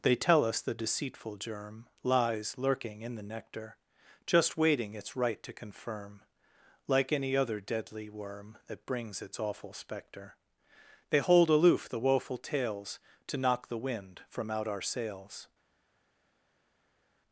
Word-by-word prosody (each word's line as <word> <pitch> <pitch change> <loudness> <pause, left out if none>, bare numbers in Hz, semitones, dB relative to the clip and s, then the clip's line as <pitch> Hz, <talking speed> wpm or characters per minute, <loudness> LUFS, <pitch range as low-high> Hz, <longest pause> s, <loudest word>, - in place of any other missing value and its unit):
They 125 - +6
tell 165 +3 +6
us 115 - 0
the - - -3
deceitful 115 -1 -3
germ 105 +2 -9 0.2
Lies 115 -3 +2
lurking 125 -5 -1
in 120 +1 -6
the 110 -3 -9
nectar; 110 +1 -10 0.5
Just 170 -1 +5
waiting 145 -10 +3
its 105 -1 -9
right 120 -4 -1
to - - -10
confirm, 105 -2 -10 0.6
Like 135 +1 +3
any 135 -2 +1
other 115 -6 0
deadly 110 +1 -5
worm, 105 +1 -11
That - - -11
brings 115 -7 -4
its 100 - -9
awful 105 -1 -5
spectre. - - -11 0.7
They 150 - +6
hold 175 +1 +7
aloof 160 +3 +7
the - - -4
woeful 130 0 +2
tales 110 -9 -3 0.3
To - - -3
knock 125 -1 +1
the 120 - -4
wind 110 -7 -6
from 110 - -6
out 110 0 -2
our 100 -2 -3
sails. 105 -3 -5
115 Hz, 140 wpm, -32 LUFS, 105-130 Hz, 0.7 s, hold